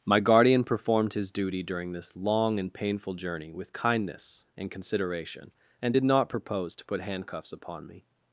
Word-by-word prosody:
My 100 0 +6
guardian 115 +4 +7
performed 110 -2 +1
his 100 -2 -4
duty 95 -2 -3
during 90 -1 -6
this 85 -1 -10
long 110 +3 +1
and 95 -1 -5
painful 100 -1 -4
journey 85 -3 -7
with 85 - -11
kindness 105 - -2
and 95 0 -8
consideration, 90 -4 -5 0.3
and 120 -1 0
did 135 +1 +4
not 135 0 +4
propose 100 -6 -5
to - - -12
put 100 -2 -4
handcuffs 95 -1 -8
upon - - -12
me. - - -20
100 Hz, 175 wpm, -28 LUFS, 90-110 Hz, 0.3 s, guardian